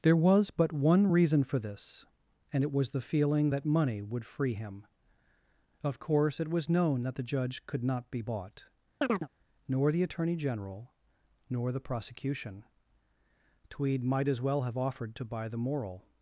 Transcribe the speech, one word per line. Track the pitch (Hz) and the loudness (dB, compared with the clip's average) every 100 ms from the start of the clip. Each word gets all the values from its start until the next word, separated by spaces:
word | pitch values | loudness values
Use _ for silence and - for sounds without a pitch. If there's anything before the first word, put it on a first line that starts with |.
There | 165 165 | 6 6
was | 170 196 208 | 8 6 4
but | - 165 | 2 0
one | 147 147 180 202 | 4 6 6 6
reason | 175 165 147 | 6 6 4
for | 131 131 | 2 -2
this, | 104 101 - - - _ _ _ _ | -4 -10 -12 -14 -20 _ _ _ _
and | 139 | -2
it | 147 | 0
was | 139 131 | 0 -2
the | 135 | -4
feeling | - 151 147 151 151 | -2 0 2 2 2
that | 139 | 0
money | 147 156 143 104 | 0 2 2 -2
would | 101 120 | -6 -6
free | 113 - 131 | -8 -4 -2
him. | 104 107 98 - _ _ _ _ _ _ _ _ _ | -2 -8 -12 -18 _ _ _ _ _ _ _ _ _
Of | 147 135 | -6 -6
course | - 147 151 - | 0 2 2 -2
it | 156 | -2
was | 170 147 | -2 0
known | 175 170 131 | 2 2 0
that | 123 127 | -2 -6
the | |
judge | 120 139 127 127 - | -4 -2 -2 -6 -6
could | 131 | -4
not | 123 127 123 | -2 -4 -6
be | 123 | -8
bought, | 113 107 92 - - _ _ _ 262 202 160 _ _ _ - | -6 -8 -8 -18 -20 _ _ _ 0 0 -4 _ _ _ -4
nor | 131 143 | 0 2
the | 165 | 2
Attorney | 180 - 165 | -2 -2 -4
General, | 170 147 113 98 95 120 _ _ _ _ _ _ | -2 -2 -4 -8 -12 -16 _ _ _ _ _ _
nor | 123 123 | -4 -4
the | 127 | -4
prosecution. | - 120 - - 139 143 110 98 - _ _ _ _ _ _ _ _ _ _ | -6 -8 -8 -8 -6 -6 -10 -14 -18 _ _ _ _ _ _ _ _ _ _
Tweed | - 139 135 | -4 -2 0
might | 123 135 139 | 0 0 0
as | 123 | -2
well | 135 143 | -2 -2
have | 127 120 | -2 -2
offered | 131 - 117 | -4 -6 -12
to | 110 | -10
buy | 113 117 110 | -8 -6 -6
the | 117 | -4
moral | 123 147 101 92 _ _ | -2 -4 -6 -10 _ _